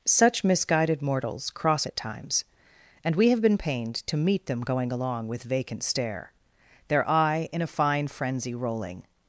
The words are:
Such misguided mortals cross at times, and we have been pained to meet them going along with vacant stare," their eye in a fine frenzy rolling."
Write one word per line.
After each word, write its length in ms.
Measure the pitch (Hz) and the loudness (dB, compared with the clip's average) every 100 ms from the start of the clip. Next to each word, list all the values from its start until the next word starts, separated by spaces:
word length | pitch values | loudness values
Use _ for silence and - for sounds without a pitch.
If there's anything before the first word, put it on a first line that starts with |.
Such 380 | - - 233 - | 4 6 6 4
misguided 580 | 190 180 - 160 160 151 | 2 2 2 2 2 0
mortals 480 | 143 135 120 - - | 0 -2 -2 -6 -10
cross 340 | - 160 151 | 0 2 2
at 100 | - | -2
times, 500 | - 110 - - - - _ _ _ _ _ | -6 -8 -10 -4 -4 -6 _ _ _ _ _
and 120 | 170 | -2
we 140 | 160 233 | 4 4
have 120 | 240 | 6
been 160 | 220 208 | 4 4
pained 380 | 160 127 113 117 - | 0 -2 -4 -6 -4
to 100 | 151 | 0
meet 300 | 165 196 - | 2 0 -2
them 140 | 120 | -4
going 300 | 120 127 123 | -2 -2 -2
along 360 | 123 127 120 113 | -2 -2 -4 -4
with 160 | 120 | -8
vacant 400 | 117 131 123 110 | -2 -4 -2 -6
stare," 500 | - - 117 98 - _ _ _ _ _ _ | -4 -4 -4 -6 -12 _ _ _ _ _ _
their 200 | 147 - | 0 2
eye 420 | 160 156 156 160 | 2 2 0 -2
in 100 | 170 | -4
a 60 | 165 | -4
fine 400 | - 147 147 147 | 0 2 2 -2
frenzy 460 | - 127 131 123 | -4 -4 -4 -4
rolling." 500 | 120 120 113 90 90 - _ | -4 -4 -2 -6 -10 -16 _